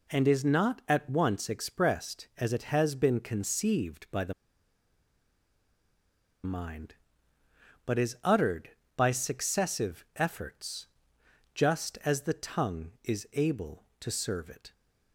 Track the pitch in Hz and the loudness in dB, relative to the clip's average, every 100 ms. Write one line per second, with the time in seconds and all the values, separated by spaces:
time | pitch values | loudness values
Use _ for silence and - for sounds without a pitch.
0 | _ 147 135 139 143 147 220 254 - 147 | _ 2 4 4 4 4 2 -2 0 0
1 | - 143 147 101 - 107 - - 175 95 | 2 2 2 0 -4 -6 -6 2 2 2
2 | - - - - 117 117 - 147 156 135 | -6 -14 -18 -4 -2 -2 0 2 2 2
3 | 139 120 - 107 98 - 214 196 87 78 | 2 2 0 -4 -2 -2 0 0 -2 -8
4 | - 101 90 90 _ _ _ _ _ _ | -6 -4 -4 -6 _ _ _ _ _ _
5 | _ _ _ _ _ _ _ _ _ _ | _ _ _ _ _ _ _ _ _ _
6 | _ _ _ _ 95 90 85 78 78 - | _ _ _ _ -6 -6 -6 -10 -14 -18
7 | _ _ _ _ _ _ - _ - 120 | _ _ _ _ _ _ -20 _ 0 2
8 | 117 - 180 220 120 82 - _ _ - | 2 0 2 4 4 0 -8 _ _ 2
9 | 127 127 - 131 - - 185 - 104 85 | 2 2 -4 -4 -2 0 0 0 -4 -4
10 | - - 165 - 73 _ - - - _ | -16 -2 -2 -2 -12 _ -10 -10 -14 _
11 | _ _ _ _ _ - 147 160 - - | _ _ _ _ _ 2 2 2 -4 -4
12 | 151 139 165 - - - 120 82 82 - | 0 0 0 -4 -4 -2 -2 -2 -8 -10
13 | - 107 - 139 156 123 80 - _ _ | -4 -4 -2 0 0 0 -6 -12 _ _
14 | - - - 90 82 - - _ _ _ | -6 -4 -2 -4 -6 -18 -20 _ _ _
15 | _ | _